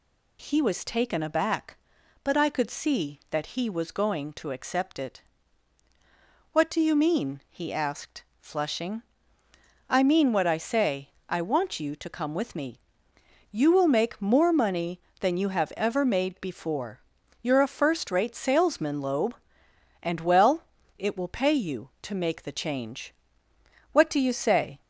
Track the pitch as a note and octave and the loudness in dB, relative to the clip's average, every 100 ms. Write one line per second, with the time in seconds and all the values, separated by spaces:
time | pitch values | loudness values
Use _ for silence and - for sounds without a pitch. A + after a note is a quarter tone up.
0 | _ _ _ _ - D4 C4 F3+ - A#3 | _ _ _ _ -2 0 0 -2 -4 -2
1 | A#3+ E3 D#3 D#3+ G3+ D#3+ - - _ _ | -2 -2 -2 -2 0 -2 -6 -20 _ _
2 | _ _ - C#4+ D4 D4 A#3 - D#4 B3+ | _ _ -2 0 0 0 -4 -2 -2 -2
3 | C#3+ C#3+ _ D#3 D3+ - A#3+ E3+ E3 - | -2 -8 _ -6 -4 -4 -4 -2 -4 -2
4 | G#3+ E3+ D3 - D#3 C3 - F3+ F#3 - | -2 -2 -6 -10 -8 -8 -6 -6 -6 -8
5 | C3 - _ _ _ _ _ _ _ _ | -10 -12 _ _ _ _ _ _ _ _
6 | _ _ _ _ _ D#4 D#4+ E4 D#4 D4 | _ _ _ _ _ 0 2 2 2 4
7 | D#4+ D#4+ C3+ C#3 _ - E3+ A#2 D3 C#3+ | 4 2 0 -6 _ -10 -6 -4 -4 -6
8 | - - _ _ - D3+ D3 - E3+ A3+ | -12 -20 _ _ -10 -6 -6 -6 -8 -8
9 | _ _ _ _ _ _ _ _ _ C4 | _ _ _ _ _ _ _ _ _ 4
10 | C4+ D#4+ C#4 G#3 F3 E3 - A3+ F3+ C#3 | 6 6 4 4 2 0 -2 0 0 -2
11 | C#3 _ - F3 F3 C#4+ F#4+ - D3 D3 | -10 _ -6 -4 0 0 -2 -4 -6 -8
12 | E3+ - D3+ D#3+ A#3+ E3 C3+ - _ _ | -12 -6 -4 -4 -6 -6 -10 -12 _ _
13 | _ _ _ _ _ G#3 D4+ F#4 F4 A#3 | _ _ _ _ _ 2 4 6 6 4
14 | A#3 - G3+ B3+ E4+ E4 G#3+ F3+ E3+ F3+ | 2 -2 2 4 4 4 2 0 -4 -8
15 | _ _ F#3+ F3 G3 F#3+ D3+ - A3 B3+ | _ _ -2 0 0 0 -2 -2 -2 0
16 | C4+ F#3+ F#3 - F#3+ - E3 D3 A#2+ G#2+ | 2 0 -2 -6 -10 -8 -6 -4 -6 -12
17 | _ _ _ _ A#3+ C4 C#4 - D4 D#4+ | _ _ _ _ 2 4 2 2 0 0
18 | - F3+ A#3 - - C#4+ F4+ - D3+ D3 | 0 -2 -2 -4 0 2 2 0 -4 -4
19 | C#3 C#3 G#3+ - _ _ _ _ _ _ | -2 -2 -2 -4 _ _ _ _ _ _
20 | E3 E3 E3+ F3+ A3 E4 _ _ _ _ | -6 -4 4 6 6 2 _ _ _ _
21 | G3 F#3 F3+ - C#4 D4+ F3+ B2 B2+ _ | -6 -4 -8 -2 0 0 -2 -6 -8 _
22 | - G3 E3+ D#3+ - - E3 C#3 A2+ - | -8 -4 -2 -4 -8 -8 -6 -6 -8 -12
23 | - _ _ _ _ _ _ _ _ C#4+ | -16 _ _ _ _ _ _ _ _ 2
24 | D#4+ D4 B3+ A#3 - F3+ C3+ C#3 | 4 2 0 0 2 2 2 -10